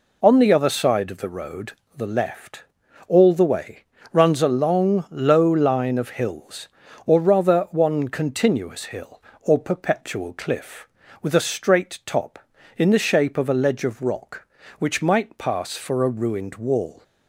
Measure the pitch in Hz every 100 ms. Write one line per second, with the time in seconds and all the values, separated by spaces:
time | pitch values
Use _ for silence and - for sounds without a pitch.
0 | _ _ 196 262 233 160 139 - 135 110
1 | 95 95 95 90 76 85 110 - _ -
2 | 107 113 104 - - - _ _ _ _
3 | - 175 185 170 170 101 - - _ _
4 | - 165 165 147 147 127 151 180 190 202
5 | - 160 135 156 165 160 143 131 127 123
6 | 120 - 117 78 _ - - _ - -
7 | - 165 170 196 180 175 190 160 156 151
8 | 139 - 156 127 226 135 85 - - 95
9 | - - - _ - 147 - 180 - -
10 | - 107 87 - - 127 - - - _
11 | _ - 160 156 - - - 180 185 -
12 | - 127 - - _ _ _ - 170 214
13 | - 165 143 147 135 131 139 123 131 110
14 | 127 104 _ - _ _ - - 151 -
15 | 160 214 226 - 135 98 90 - - 127
16 | 127 113 117 104 98 104 117 131 85 -
17 | _ _